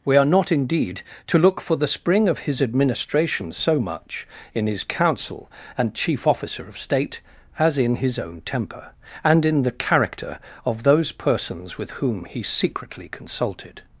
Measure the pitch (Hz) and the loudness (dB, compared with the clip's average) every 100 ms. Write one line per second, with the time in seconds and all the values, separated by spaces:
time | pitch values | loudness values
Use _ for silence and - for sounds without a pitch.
0 | - 139 139 185 175 151 127 165 98 95 | 6 6 6 4 4 0 2 0 -2 -4
1 | - - - 165 175 185 - 151 143 - | -14 -18 2 6 6 4 -4 -2 0 -2
2 | - 196 214 147 - 127 123 123 139 113 | 0 2 2 0 -2 0 0 2 2 0
3 | - 151 165 - - - - 156 95 80 | 0 0 0 -2 -6 -2 0 2 0 -6
4 | - - - - - 117 107 101 - - | -10 -14 -12 -20 -8 -4 -2 -2 -6 0
5 | 170 135 - - - - - - 117 - | 0 0 -8 -12 -14 -20 -10 -2 -2 0
6 | - 139 151 135 - - 95 98 - 135 | -2 2 2 0 -2 -10 -12 -14 -2 -2
7 | 147 - - - - - 160 143 120 120 | -2 -10 -18 -20 -20 0 0 2 2 2
8 | 131 117 85 85 - 127 104 - - - | 0 -2 -8 -10 -6 -4 -4 -10 -16 -20
9 | - - 156 165 156 151 127 - - 156 | -20 -2 4 6 6 2 0 -2 0 2
10 | 107 - 78 76 - - 127 110 127 156 | 2 -2 -10 -10 -14 -6 -6 0 4 4
11 | 156 - 147 117 - 87 90 - 107 - | 2 -2 0 0 -2 -10 -10 -10 -10 -2
12 | 135 104 - 127 - - 170 - 120 - | -2 -2 -6 -8 -4 0 -2 -2 -12 -16
13 | 117 - - - 117 95 85 - - - | -14 -14 -12 -4 -4 -4 -16 -18 -20 -20